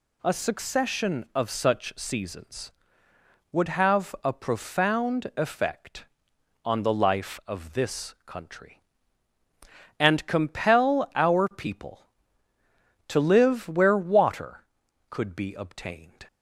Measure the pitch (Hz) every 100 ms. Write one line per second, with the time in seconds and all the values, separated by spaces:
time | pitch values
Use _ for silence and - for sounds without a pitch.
0 | _ _ 175 180 - 214 - 262 262 -
1 | 208 139 - 135 120 - 131 120 - -
2 | - 120 90 85 - - - _ _ _
3 | _ _ _ _ _ 160 165 160 190 202
4 | 185 - 135 131 - 113 - - 190 226
5 | 240 247 - - - - - - - -
6 | - _ _ _ _ _ 117 113 107 110
7 | 98 98 92 - - 98 80 120 127 -
8 | - - - - 82 - - _ _ _
9 | _ _ _ _ _ _ - - - _
10 | 151 156 - 165 156 - 214 233 254 285
11 | - - 165 175 190 - - - - -
12 | _ _ _ _ _ _ _ _ _ _
13 | - 151 151 208 254 240 - 165 190 208
14 | 175 202 147 - 67 - _ _ _ _
15 | _ - 107 87 98 98 95 - 90 85
16 | 80 _ - _